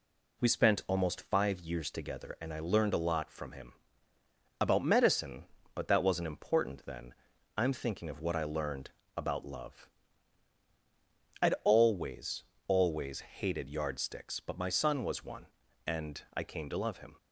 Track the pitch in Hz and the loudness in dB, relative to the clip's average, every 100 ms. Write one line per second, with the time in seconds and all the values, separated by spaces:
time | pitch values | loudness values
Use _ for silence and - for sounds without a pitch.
0 | _ _ _ _ 120 - 117 104 - 95 | _ _ _ _ 2 6 4 4 2 2
1 | 92 - - 98 101 92 82 82 76 - | 2 0 -2 0 2 -2 -2 -2 -2 -6
2 | 73 67 - - 80 78 82 107 107 92 | -6 -8 -8 -10 -6 -6 2 4 4 2
3 | 85 82 78 - 82 73 60 - _ _ | 2 0 -2 -8 -10 -10 -14 -18 _ _
4 | _ _ _ _ _ _ - 101 139 220 | _ _ _ _ _ _ 2 2 4 4
5 | 233 - 69 64 - - _ - 85 98 | 4 2 -4 -10 -14 -20 _ -8 2 4
6 | 90 85 82 73 - 160 - 69 - 60 | 4 2 -2 -6 0 0 0 -8 -8 -10
7 | 62 - _ _ _ - 123 135 123 101 | -12 -18 _ _ _ 0 0 0 -4 -4
8 | - 71 82 82 78 78 76 69 71 _ | -8 -4 -2 0 0 -2 -2 -4 -8 _
9 | _ - 73 73 71 65 57 - - _ | _ -4 -2 -2 -4 -8 -10 -14 -20 _
10 | _ _ _ _ _ _ _ _ _ _ | _ _ _ _ _ _ _ _ _ _
11 | _ _ _ - 170 - - 113 117 95 | _ _ _ 0 0 2 4 8 6 4
12 | 73 64 69 - - _ - 95 90 78 | -4 -6 -10 -10 -12 _ 2 4 4 2
13 | 69 67 - - 98 78 69 73 71 67 | -4 -8 -12 -4 -2 -2 -4 -4 -4 -4
14 | - - - - - 85 92 - 151 147 | -8 -8 -10 -10 -8 -4 -2 0 0 0
15 | 90 76 - 113 - _ _ _ - 82 | -2 -4 -6 -12 -14 _ _ _ -4 -4
16 | 78 73 - - 87 82 73 87 110 - | -4 -8 -8 -8 -6 -8 -4 -2 -4 -6
17 | - - _ | -16 -18 _